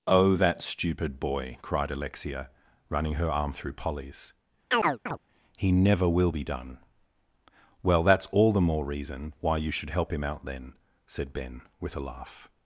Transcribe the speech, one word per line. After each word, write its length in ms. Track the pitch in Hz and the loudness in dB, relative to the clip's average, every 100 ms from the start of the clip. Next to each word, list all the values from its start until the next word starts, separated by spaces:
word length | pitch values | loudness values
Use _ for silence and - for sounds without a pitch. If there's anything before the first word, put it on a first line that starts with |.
| - | 4
"Oh, 280 | 92 95 | 6 6
that 280 | 92 90 - | 4 2 2
stupid 560 | - - 85 76 78 65 | -4 -2 -4 -2 -6 -4
boy," 400 | 71 69 65 62 | -4 -4 -6 -12
cried 300 | - 76 69 | -4 -2 -2
Alexia, 580 | 69 71 - - 67 67 _ _ _ _ | -4 -6 -8 -8 -8 -10 _ _ _ _
running 260 | 76 78 | -2 -2
her 140 | 73 82 | 0 0
arm 240 | 73 73 | 0 -2
through 200 | 67 71 | -4 -10
Polly's, 600 | - 82 73 67 - - _ _ _ _ 170 180 127 208 151 _ _ _ _ | -6 -6 -6 -10 -14 -16 _ _ _ _ 0 0 -2 -8 -10 _ _ _ _
"he 140 | 95 | 2
never 360 | 92 98 95 90 | 6 6 6 4
will 240 | 85 90 | 4 2
be 140 | 78 | 0
done." 360 | 69 65 64 65 _ _ _ _ _ _ _ _ _ _ | -6 -8 -10 -16 _ _ _ _ _ _ _ _ _ _
"Well, 200 | 92 85 | 2 4
that's 240 | 87 95 - | 6 4 4
all 240 | 101 110 | 4 4
the 100 | 101 | 6
more 240 | 85 78 | 2 2
reason 480 | 71 73 71 69 76 - | -2 -6 -6 -8 -10 -4
why 180 | 82 80 | -2 0
you 140 | 78 | -2
should 200 | - 76 | -4 -4
help 200 | 80 82 | -2 -2
him 140 | 76 | -2
out 180 | 73 73 | -4 -6
then," 300 | 69 65 64 - _ _ | -10 -10 -12 -20 _ _
said 280 | _ - 69 | _ -8 -6
Ben, 280 | 65 64 62 - _ | -6 -10 -12 -18 _
with 160 | 85 | -8
a 80 | 71 | -6
laugh. 460 | 67 65 69 - - _ | -10 -10 -16 -18 -20 _